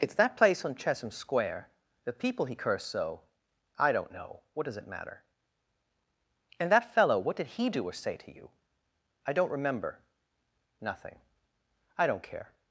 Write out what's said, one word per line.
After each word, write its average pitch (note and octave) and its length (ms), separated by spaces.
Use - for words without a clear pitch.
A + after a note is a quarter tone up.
"It's - 140
that A#3 200
place F#3+ 300
on D3 80
Chesham C3 380
Square. G2 580
The B2 60
people B3 340
he B2+ 100
cursed - 340
so. E2 320
I C#3+ 140
don't F#2+ 220
know. - 260
What D3+ 120
does G#2+ 120
it - 100
matter!" - 360
"And F3 120
that A#3 220
fellow, D#3 240
what A2 180
did D#3+ 120
he A#3 240
do C#3 120
or F2 100
say - 240
to - 140
you?" - 200
"I C#3 80
don't F3+ 180
remember.... C3+ 480
Nothing.... - 380
I F3 80
don't A2 160
care. - 320